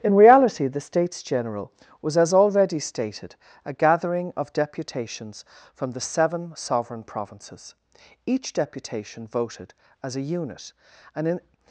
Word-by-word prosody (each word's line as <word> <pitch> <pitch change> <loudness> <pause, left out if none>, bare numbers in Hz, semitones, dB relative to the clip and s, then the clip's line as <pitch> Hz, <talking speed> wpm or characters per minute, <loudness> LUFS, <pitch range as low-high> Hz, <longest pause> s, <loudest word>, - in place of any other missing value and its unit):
In 205 -2 +4
reality 220 - +9
the 145 +2 -6
States 175 +4 -2
General 110 -5 -5 0.3
was, 155 +2 -3
as 170 +2 +5
already 195 -3 +5
stated, 125 -8 -7 0.3
a 145 - -9
gathering 175 +4 +2
of 145 0 -6
deputations 130 -8 -6 0.3
from 135 - -6
the 130 - -9
seven 165 +6 -1
sovereign 120 -4 -4
provinces. 105 -1 -12 0.5
Each 260 +2 -2
deputation 115 -6 -7
voted 115 -5 -6 0.3
as 135 -1 -8
a 135 - -4
unit; 155 -2 -7 0.4
and 155 +2 -3
in 175 +1 -2
150 Hz, 135 wpm, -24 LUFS, 120-175 Hz, 0.5 s, reality